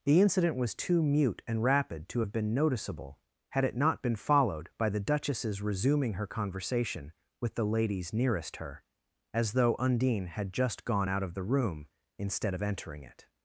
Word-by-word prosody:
The 145 +4 +7
incident 185 -5 +4
was 125 -5 -1
too 175 -2 +2
mute 145 -6 +2
and 115 -1 -1
rapid 130 - +1
to 120 - -1
have 110 -3 -1
been 110 0 -1
noticeable 105 - -1 0.3
had 135 0 +1
it 130 - 0
not 150 +5 +2
been 120 -3 0
followed 105 - +2
by 110 -1 +2
the 105 +1 -1
Duchess's 115 -5 -1
resuming 115 +5 +1
her 105 +3 -3
conversation 100 - -3 0.3
with 120 -2 -3
the 115 - +1
ladies 105 -4 -1
nearest 115 -8 0
her - - -10 0.5
as 115 -2 +1
though 120 -1 +4
Undine 125 -5 +1
had 95 +3 -5
just 125 +2 -1
gone 100 -5 0
out 95 +1 0
of 90 -3 -5
the 95 - -4
room 95 - -1 0.3
instead 100 0 -2
of 90 +2 -5
entering 80 -8 -4
it. - - -20
110 Hz, 185 wpm, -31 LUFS, 95-130 Hz, 0.5 s, The